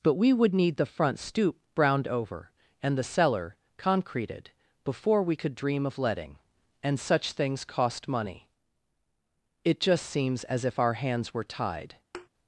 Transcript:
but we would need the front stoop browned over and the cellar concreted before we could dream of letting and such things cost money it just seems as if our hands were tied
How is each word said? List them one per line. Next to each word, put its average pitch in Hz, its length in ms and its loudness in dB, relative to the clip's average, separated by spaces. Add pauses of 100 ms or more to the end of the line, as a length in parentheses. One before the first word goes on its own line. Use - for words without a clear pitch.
but 147 120 4
we 226 180 4
would 226 220 4
need 175 240 2
the 147 80 2
front - 340 0
stoop - 380 0 (180)
browned 139 320 4
over 104 460 -6 (300)
and 139 140 0
the 127 60 -2
cellar 113 540 0 (200)
concreted - 760 -4 (340)
before 208 380 0
we 170 140 0
could 147 200 -4
dream 139 300 -2
of 135 140 -6
letting 87 380 -4 (460)
and 143 160 0
such - 340 0
things 135 320 -2
cost - 420 -2
money 110 400 -6 (1160)
it 165 140 2
just 180 260 2
seems 131 380 -2
as 123 220 -4
if 123 120 -2
our 120 160 2
hands 120 400 -4
were 113 120 -4
tied 87 500 -6 (520)